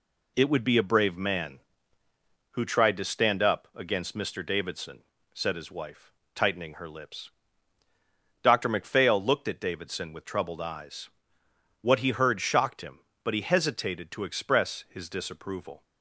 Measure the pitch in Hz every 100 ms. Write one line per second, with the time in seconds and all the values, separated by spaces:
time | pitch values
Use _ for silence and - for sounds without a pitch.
0 | _ _ _ - 139 139 113 117 95 110
1 | 101 87 98 95 76 67 _ _ _ _
2 | _ _ _ _ _ - 117 - 110 98
3 | 98 - 110 98 104 85 _ - 87 95
4 | 90 104 98 - 87 101 92 78 - 67
5 | _ _ _ - 104 85 78 87 78 -
6 | - _ _ - 104 87 80 76 82 80
7 | - - - _ _ _ _ _ _ _
8 | _ _ _ _ 123 120 120 107 - 135
9 | 127 104 101 143 113 87 95 82 85 -
10 | 85 82 - 104 85 82 82 78 73 -
11 | - _ _ _ _ _ _ _ 113 131
12 | 131 117 127 101 - 143 131 - 78 67
13 | _ _ 117 110 98 180 156 117 104 87
14 | 82 - 95 - - 127 95 - - 95
15 | 85 95 - - - 95 - 73 _ _